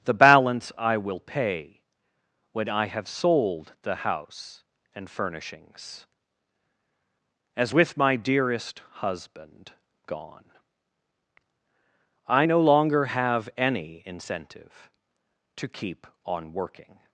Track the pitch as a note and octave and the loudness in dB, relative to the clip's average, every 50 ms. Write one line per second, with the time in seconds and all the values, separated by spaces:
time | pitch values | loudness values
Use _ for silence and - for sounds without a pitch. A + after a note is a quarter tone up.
0 | _ - A#2 G2+ C3+ C#3 C#3+ C#3 C3 B2+ B2 A#2+ - - - - A2+ A2+ A2+ A2 | _ -2 4 8 10 10 10 8 6 2 -2 -2 -6 -10 -10 -2 0 0 0 0
1 | G2 G2+ F#2+ F2 _ - - D3 B2 G#2 F#2 E2 D2 D#2 G2+ _ _ _ _ _ | -2 -4 -6 -6 _ -8 -6 -2 -2 -2 -2 -4 -8 -14 -20 _ _ _ _ _
2 | _ _ _ _ _ _ _ _ _ _ _ A2+ A2 A2+ G#2+ G#2+ G#2+ G2 - A2 | _ _ _ _ _ _ _ _ _ _ _ -6 -4 -2 -2 -2 -2 -2 -4 -8
3 | G2 - - - - F3 E3+ D3 A#2 G2 F2 D#2+ D#2 - - _ _ G#2 F#2 - | -8 -8 -8 0 2 2 4 4 2 0 -2 -6 -10 -16 -20 _ _ -6 -6 -4
4 | - A2 F2+ D#2 D2 - - - - - - - _ _ _ _ _ _ _ G#2 | -2 -4 -4 -4 -6 -14 -18 -20 -20 -20 -20 -20 _ _ _ _ _ _ _ -14
5 | G2 F#2 - - G#2 F#2 E2 D#2 - - - D#2+ E2 - - - - - - - | -14 -12 -6 -6 -6 -6 -6 -8 -12 -14 -16 -16 -20 -20 -20 -20 -20 -18 -18 -20
6 | - _ _ _ _ _ _ _ _ _ _ _ _ _ _ _ _ _ _ _ | -20 _ _ _ _ _ _ _ _ _ _ _ _ _ _ _ _ _ _ _
7 | _ _ _ _ _ _ _ _ _ _ _ A#2+ B2 A#2 C3 D#3+ E3+ - - D3 | _ _ _ _ _ _ _ _ _ _ _ -2 -2 2 4 4 4 4 2 2
8 | C#3 C3+ C3 A#2+ G2 C3 C3+ C#3 C3 B2 A#2+ A2+ - - - - - - - - | 2 2 2 0 0 0 2 2 2 0 -2 -4 -6 -12 -16 -18 -20 -20 -12 -6
9 | - G2+ F#2 F2 - - _ D#2 D#2 D#2 - - F#2+ - - _ _ _ _ _ | -4 -4 -4 -4 -10 -18 _ -20 -20 -20 -20 -20 -20 -20 -20 _ _ _ _ _
10 | _ - - D#2 D#2+ D#2 D2 - _ _ _ _ _ _ _ _ _ _ _ _ | _ -10 -10 -10 -10 -16 -20 -20 _ _ _ _ _ _ _ _ _ _ _ _
11 | _ _ _ _ _ _ _ _ _ _ _ _ _ _ _ _ _ _ _ _ | _ _ _ _ _ _ _ _ _ _ _ _ _ _ _ _ _ _ _ _
12 | _ _ _ _ _ - A#2+ C3 D#3 E3 E3 E3+ E3 D3+ C#3+ D3 D3+ D#3 D3 D3 | _ _ _ _ _ 0 2 2 4 4 4 4 6 6 6 6 4 2 0 0
13 | C#3 A#2+ B2 B2+ B2+ B2 A#2+ A#2 G#2+ G#2 _ - B2+ C3 B2+ G2 D#2 D#2+ E2 E2 | -2 0 -2 -2 0 0 0 -2 -4 -6 _ -2 -2 0 0 -2 -6 -10 -16 -16
14 | _ F#2+ F2+ E2+ - - F#2 E2+ D2+ _ - - - - _ - - _ _ _ | _ -14 -14 -12 -8 -8 -8 -8 -10 _ -20 -20 -20 -20 _ -20 -20 _ _ _
15 | _ _ _ _ _ _ _ _ _ _ _ - - B2+ - - A#2 F#2+ D#2+ _ | _ _ _ _ _ _ _ _ _ _ _ -10 -10 -10 -8 -8 -8 -8 -8 _
16 | - - _ _ _ - F2+ E2+ E2 D#2+ E2 F#2+ F#2 D2+ - - - _ F#2+ _ | -16 -20 _ _ _ -6 -6 -6 -6 -8 -6 -6 -6 -8 -10 -20 -20 _ -20 _
17 | _ _ | _ _